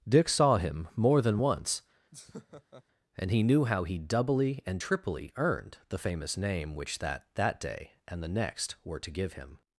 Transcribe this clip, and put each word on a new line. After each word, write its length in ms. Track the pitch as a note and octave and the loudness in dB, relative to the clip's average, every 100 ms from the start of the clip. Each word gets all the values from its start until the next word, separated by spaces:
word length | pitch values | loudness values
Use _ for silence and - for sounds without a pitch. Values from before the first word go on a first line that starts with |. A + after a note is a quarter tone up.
| - | 6
Dick 220 | C3+ E3 | 6 6
saw 280 | - C#3+ G#2+ | 4 6 6
him 300 | E2+ D2+ E2 | 2 -2 -6
more 260 | - A#2 D3 | 2 4 6
than 200 | A#2 G#2+ | 4 2
once, 420 | C3+ F2+ F#2 - _ _ _ D3 - - _ D3 _ B2+ _ _ _ - | 0 -2 -4 -6 _ _ _ -20 -18 -18 _ -20 _ -20 _ _ _ -6
and 140 | F#2 | 0
he 120 | A2 | 4
knew 220 | A2 D3 | 6 4
how 180 | B2+ G2 | 4 0
he 160 | E2+ F2+ | -2 -6
doubly 640 | D#2 A2+ B2+ C3+ C3+ C3+ | 0 0 2 2 0 -2
and 160 | - F#2 | -6 -6
triply 540 | - - - D#2 D2+ - | -2 -4 -2 -6 -8 -2
earned 420 | E3 F2 - - _ | -2 -2 -8 -20 _
the 100 | F#2+ | -4
famous 380 | G2+ E2+ C#2+ - | -4 -4 -4 -4
name 380 | G2 F2+ D2+ | -2 -2 -4
which 240 | D2 C#2+ - | -8 -8 -6
that 280 | D#2+ C2+ _ | -6 -6 _
that 260 | - G#2 - | -2 -2 -2
day 340 | C2 G1+ - _ - | -8 -8 -14 _ -12
and 160 | F2 | -8
the 60 | D#2+ | -4
next 480 | G2+ G2 - - - | -2 -2 -4 -8 -8
were 160 | - D2+ | -10 -10
to 100 | - | -8
give 240 | D#2+ F#2+ | -6 -6
him. 240 | - C#2 C#2 _ | -6 -16 -18 _